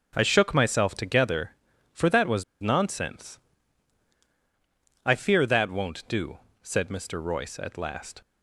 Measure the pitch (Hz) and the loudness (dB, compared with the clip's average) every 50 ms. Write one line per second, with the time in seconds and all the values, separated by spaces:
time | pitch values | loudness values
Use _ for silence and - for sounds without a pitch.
0 | _ _ - 107 110 - - 202 202 - - 147 120 110 - 117 104 95 - - | _ _ -2 0 0 4 4 4 4 4 2 2 2 2 2 2 0 0 0 -6
1 | - 95 - 127 131 107 85 78 78 - _ _ _ _ _ _ _ _ _ - | -8 0 2 2 2 2 0 -4 -4 -8 _ _ _ _ _ _ _ _ _ 0
2 | - 170 180 233 233 127 113 101 92 _ _ _ 101 104 123 170 202 196 - - | 0 2 4 2 2 2 -2 -2 -4 _ _ _ 0 2 2 2 2 0 -4 -6
3 | 90 62 - - - - - _ _ _ _ _ _ _ _ _ _ _ _ _ | -6 -8 -8 -14 -20 -20 -20 _ _ _ _ _ _ _ _ _ _ _ _ _
4 | _ _ _ _ _ _ _ _ _ _ _ _ _ _ _ _ _ _ _ _ | _ _ _ _ _ _ _ _ _ _ _ _ _ _ _ _ _ _ _ _
5 | _ 127 127 - - - 202 185 139 113 120 117 107 95 92 98 98 90 80 - | _ 0 0 2 4 2 4 4 4 4 4 2 2 0 -2 -4 -4 -4 -6 -10
6 | - _ - 107 85 - - - _ _ _ _ _ - - 104 90 90 98 90 | -6 _ -2 -2 -2 -4 -8 -16 _ _ _ _ _ -2 -2 -2 -2 -2 -6 -10
7 | - - - 85 80 85 85 69 65 - - - - - - - 87 76 69 - | -8 -8 -10 -6 -4 -4 -4 -4 -6 -8 -10 -10 -10 -10 -8 -8 -8 -8 -8 -10
8 | - - - - _ _ _ _ | -14 -16 -20 -20 _ _ _ _